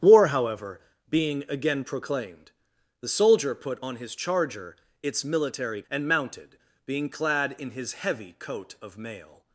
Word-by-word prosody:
War, 205 +2 +12
however, 110 - -2 0.3
being 150 -3 +1
again 140 0 -1
proclaimed, 125 - -6 0.5
the 120 - -10
Soldier 215 - +6
put 130 -3 -7
on 130 -1 -7
his 115 -2 -9
charger 160 - -2 0.3
its 140 -1 -1
military 140 -9 -2
and 145 +1 -2
mounted, 150 -6 0 0.3
being 140 +2 -3
clad 145 -3 0
in 135 -4 -8
his 125 -1 -6
heavy 95 -7 -4
coat - - -9
of 105 -2 -15
mail. 105 -9 -13
135 Hz, 145 wpm, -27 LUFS, 115-150 Hz, 0.5 s, War